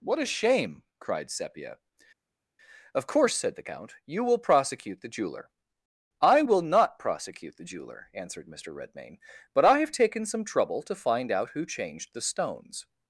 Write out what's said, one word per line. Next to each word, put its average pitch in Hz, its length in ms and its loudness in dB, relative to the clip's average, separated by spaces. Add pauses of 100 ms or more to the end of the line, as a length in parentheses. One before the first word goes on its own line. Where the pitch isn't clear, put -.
"What 233 140 0
a 302 80 -2
shame!" 165 580 0 (140)
cried 78 320 -6
Sepia. 73 480 -10 (1160)
"Of 135 100 0
course," 294 300 2
said - 220 -4
the - 120 -14
Count, - 280 -12 (100)
"you 180 180 -4
will 240 140 4
prosecute 135 640 2
the 120 80 -12
jeweler." 87 400 -6 (720)
"I 247 220 6
will 214 220 4
not 175 360 2
prosecute 85 580 -6
the 85 80 -16
jeweler," 69 500 -14
answered 87 340 -12
Mister 78 240 -14
Redmain; 69 460 -14 (340)
"but 147 140 6
I 269 140 6
have 302 100 -2
taken 220 340 2
some 220 180 -4
trouble 120 380 0
to 196 140 -8
find 120 360 -2
out 101 200 0
who 156 160 -6
changed 82 480 -10
the 117 80 -8
stones." - 640 -6 (220)